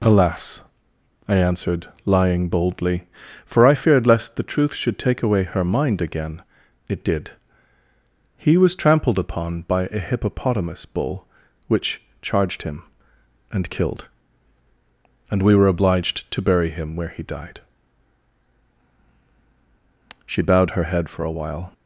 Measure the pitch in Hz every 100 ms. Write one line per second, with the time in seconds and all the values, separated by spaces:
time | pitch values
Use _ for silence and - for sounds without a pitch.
0 | 113 104 87 - - - _ _ _ _
1 | _ _ - 98 90 90 - 87 - _
2 | - 95 92 90 87 90 90 - 87 90
3 | - - - - _ 117 123 147 165 139
4 | 117 113 - - - - 147 - - 104
5 | 127 123 110 101 92 98 90 113 151 95
6 | 82 80 78 80 _ _ _ _ - 92
7 | - 78 - - _ _ _ _ _ _
8 | _ _ _ _ 151 175 180 - 151 156
9 | 131 95 87 - 85 85 85 92 92 101
10 | 87 123 104 - 131 117 85 82 - 87
11 | 67 92 _ _ _ _ _ 110 - -
12 | _ _ - 101 95 - - 73 - _
13 | _ _ _ _ _ 95 85 - 82 -
14 | - _ _ _ _ _ _ _ _ _
15 | _ _ _ 101 98 101 98 90 95 92
16 | 87 - - - 95 90 85 80 78 80
17 | 82 - - 73 82 - _ _ _ _
18 | _ _ _ _ _ _ _ _ _ _
19 | _ _ _ _ _ _ _ _ _ _
20 | _ - - - 85 92 92 - 80 87
21 | 82 - 82 80 78 76 90 _